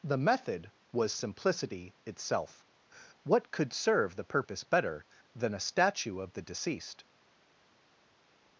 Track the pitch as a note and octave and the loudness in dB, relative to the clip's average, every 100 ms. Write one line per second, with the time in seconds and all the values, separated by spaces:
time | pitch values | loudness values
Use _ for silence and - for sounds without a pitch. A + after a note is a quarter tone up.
0 | D3+ B2 D#3+ B3+ - F#2 - _ _ A#2 | 0 2 4 2 0 -6 -6 _ _ 0
1 | G#2+ - A2 F#2+ F#3+ E3+ - F#2 F2+ _ | 0 0 -4 0 0 0 -4 -6 -12 _
2 | - F#2+ - G#2+ D2+ - _ _ _ - | -14 -10 -2 -2 -2 -12 _ _ _ -20
3 | - - C#3+ A3+ - - C#3 - - G3+ | -20 -14 2 2 2 -2 -2 0 2 4
4 | G2 F#2+ G2+ C#3+ B2+ G2 - F3 G#2+ D2+ | 2 -2 -2 -2 -2 -8 2 2 2 -6
5 | - - _ A2+ A#2 G2+ - - F#3+ G3 | -12 -20 _ -4 -2 -2 -2 4 4 2
6 | A2+ F#2 F#2+ G2 E2+ - F3+ B2+ - - | -6 -6 -6 -8 -8 -6 -4 -4 -8 -16
7 | - _ _ _ _ _ _ _ _ _ | -20 _ _ _ _ _ _ _ _ _
8 | _ _ _ _ _ | _ _ _ _ _